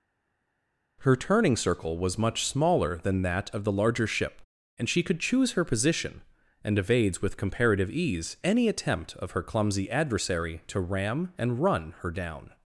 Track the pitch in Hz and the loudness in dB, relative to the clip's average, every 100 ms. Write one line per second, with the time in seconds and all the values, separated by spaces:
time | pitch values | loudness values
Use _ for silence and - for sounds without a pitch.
0 | _ _ _ _ _ _ _ _ _ _ | _ _ _ _ _ _ _ _ _ _
1 | 139 131 - 214 202 110 95 87 82 82 | 2 2 4 4 4 4 2 0 -2 0
2 | 92 87 113 113 - 135 160 165 82 85 | -2 0 -2 0 -4 0 2 2 0 -2
3 | 101 95 92 90 - 107 104 98 113 120 | 0 0 0 -2 -4 -4 -2 2 2 2
4 | 110 - - - - _ _ - 120 175 | -2 0 -4 -6 -20 _ _ -6 0 0
5 | 165 165 - 254 254 - 170 113 139 165 | 0 -2 0 2 2 0 0 2 2 0
6 | - - - _ _ _ 110 104 92 123 | -6 -10 -20 _ _ _ 0 0 4 4
7 | 104 90 98 - 98 - 120 101 95 151 | 4 2 -4 -2 -4 2 4 4 2 0
8 | 175 85 82 - 165 233 226 - - 92 | -2 -2 -6 -4 0 2 2 0 -2 -2
9 | 80 - 92 - - 113 104 98 95 131 | -4 -10 -4 -4 -2 0 2 0 -2 -2
10 | 160 101 - 85 85 82 - 101 87 95 | 0 -2 0 -2 -2 -8 -6 -4 -2 -2
11 | 101 135 180 - 120 120 185 127 80 - | -2 -2 -4 -4 -2 2 2 0 -4 -8
12 | 90 85 85 76 - _ _ | -6 -6 -8 -10 -16 _ _